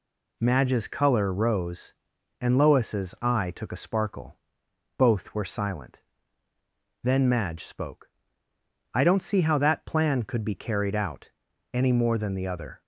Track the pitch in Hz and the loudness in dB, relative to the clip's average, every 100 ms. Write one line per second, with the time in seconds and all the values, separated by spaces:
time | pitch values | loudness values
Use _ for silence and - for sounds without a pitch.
0 | _ _ _ _ 120 127 131 127 - - | _ _ _ _ 0 2 2 0 -2 0
1 | 143 120 98 92 113 104 87 87 - _ | 2 2 0 0 0 0 -2 -8 -12 _
2 | _ _ _ _ 123 127 151 139 113 104 | _ _ _ _ 0 4 4 4 2 -4
3 | 92 - 120 120 90 - 107 92 - 110 | -4 -4 -2 0 -2 -6 -8 -8 -4 -2
4 | 107 - 62 - _ _ _ _ _ - | -2 -6 -14 -18 _ _ _ _ _ 4
5 | 127 104 - 107 101 - 104 85 64 - | 4 4 -2 -6 -6 -4 -4 -4 -10 -20
6 | _ _ _ _ _ _ _ _ _ _ | _ _ _ _ _ _ _ _ _ _
7 | 120 135 131 123 95 82 - - 76 64 | 0 2 2 2 -2 -6 -10 -8 -8 -8
8 | - _ _ _ _ _ _ _ _ 120 | -20 _ _ _ _ _ _ _ _ 2
9 | 151 190 - 196 160 147 147 156 - 156 | 2 2 2 2 2 2 2 0 -2 0
10 | 156 135 117 117 107 101 - 107 101 107 | 0 0 -2 -4 -2 -4 -4 -2 0 -2
11 | 95 67 - _ _ _ _ 123 131 123 | -4 -6 -16 _ _ _ _ -2 2 2
12 | 117 113 104 95 92 87 76 - | 2 0 -2 -2 -4 -4 -8 -12